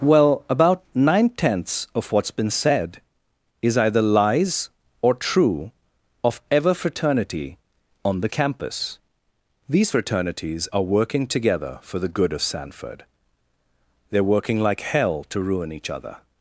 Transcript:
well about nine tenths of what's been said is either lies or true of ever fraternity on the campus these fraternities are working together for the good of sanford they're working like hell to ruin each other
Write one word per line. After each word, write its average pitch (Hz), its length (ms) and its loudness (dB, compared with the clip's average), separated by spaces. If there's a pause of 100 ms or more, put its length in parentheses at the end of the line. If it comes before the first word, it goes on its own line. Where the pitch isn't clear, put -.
well 147 480 6
about 165 340 4 (120)
nine 170 340 4
tenths 113 640 -2
of - 180 -4
what's 104 200 2
been 107 180 -2
said 104 520 -2 (600)
is 117 160 2
either 110 240 2
lies 110 720 2 (320)
or 123 100 4
true 110 580 0 (520)
of 120 260 0
ever 147 240 2
fraternity 123 840 -4 (440)
on 95 180 -2
the 107 80 -2
campus - 680 -4 (720)
these 190 220 2
fraternities 87 800 -4
are 101 120 0
working 110 420 0
together 87 560 -2
for - 180 -8
the 90 100 -2
good 85 220 0
of 73 120 -4
sanford - 640 -10 (1040)
they're 101 120 2
working 104 380 2
like 104 200 0
hell 92 500 -2
to 101 100 -4
ruin 92 300 -2
each 78 180 -12
other 67 280 -12 (240)